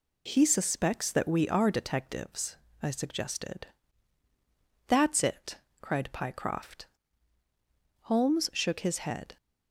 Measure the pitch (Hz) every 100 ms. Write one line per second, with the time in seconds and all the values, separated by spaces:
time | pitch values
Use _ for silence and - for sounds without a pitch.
0 | _ _ - 262 302 - - - 160 -
1 | - - - 165 156 185 220 120 - 135
2 | - 64 - - - - _ _ 147 135
3 | 139 - - - 50 50 - _ _ _
4 | _ _ _ _ _ _ _ _ _ 247
5 | 302 - 135 - - - _ _ - 139
6 | 135 - 131 - - - - - - _
7 | _ _ _ _ _ _ _ _ _ _
8 | - 226 262 320 - - - 165 180 165
9 | 160 - - - _ _ _